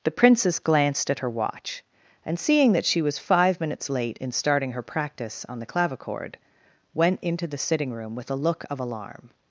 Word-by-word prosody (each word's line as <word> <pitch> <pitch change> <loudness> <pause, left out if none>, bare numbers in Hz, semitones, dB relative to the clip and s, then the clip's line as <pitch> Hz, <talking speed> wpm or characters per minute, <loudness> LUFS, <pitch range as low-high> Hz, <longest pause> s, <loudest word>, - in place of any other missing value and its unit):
The 155 - +1
princess 225 -2 +6
glanced 145 -3 +2
at 140 - -2
her 125 - -2
watch 115 -2 -5 0.4
and, 165 +2 -3
seeing 290 - +5
that 175 - +2
she 170 - +3
was 145 -1 -1
five 180 -1 +3
minutes 160 -3 -4
late 120 -4 -3
in 130 -1 -6
starting 140 0 +1
her 125 0 -6
practice 145 -8 -6
on 125 -1 -9
the 115 - -8
clavichord, 175 -2 -3 0.6
went 170 +3 +2
into 170 0 -2
the 145 -2 -7
sitting 150 -2 -1
room 115 -1 -8
with 125 +2 -9
a - - 0
look 160 +4 -1
of 145 -1 -6
alarm. 115 -5 -8
145 Hz, 195 wpm, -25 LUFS, 125-170 Hz, 0.6 s, princess